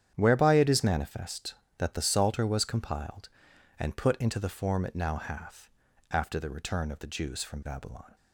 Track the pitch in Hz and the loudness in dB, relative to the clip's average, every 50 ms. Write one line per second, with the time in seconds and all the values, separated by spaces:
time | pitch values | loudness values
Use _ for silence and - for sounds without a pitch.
0 | _ _ _ - 101 113 123 131 151 156 156 151 147 143 135 - - 107 87 76 | _ _ _ 4 4 6 6 6 6 6 8 6 6 6 4 4 4 2 2 2
1 | 71 - - - 87 - - - _ - - _ _ _ _ - 87 85 _ 78 | 0 -4 -8 -12 -10 -10 -12 -12 _ -14 -14 _ _ _ _ -4 -4 -4 _ -2
2 | - - - 101 98 104 - - 113 107 107 107 - - - 117 - - 78 73 | -2 2 4 4 4 4 2 0 0 0 0 0 0 0 -2 -4 -2 -2 -6 -6
3 | 76 80 - 98 - - _ _ _ _ _ - _ _ _ - - 76 - - | -6 -10 -12 -14 -20 -20 _ _ _ _ _ -20 _ _ _ -4 -4 -4 -4 2
4 | - 131 127 - 123 113 - 104 101 92 - - 101 98 95 92 90 92 - 90 | 2 2 2 2 0 -2 0 -2 -4 -4 -4 -4 -2 0 0 0 0 -2 -4 -2
5 | 87 80 78 76 - - 76 71 80 - - - - _ _ _ _ _ _ _ | -2 -2 -2 -4 -6 -8 -10 -10 -10 -14 -18 -20 -20 _ _ _ _ _ _ _
6 | _ _ - 82 78 - - 82 78 76 69 73 - - 92 90 80 76 76 - | _ _ -2 -2 -2 0 -4 -4 -4 -4 -8 -8 -6 -4 -2 -2 -2 -4 -6 -8
7 | - 76 - - 82 69 62 - - - - 73 71 73 71 69 - - 76 - | -10 -10 -6 -6 -6 -6 -4 -8 -8 -8 -8 -10 -8 -8 -10 -10 -10 -12 -14 -14
8 | - - - _ _ _ | -16 -20 -20 _ _ _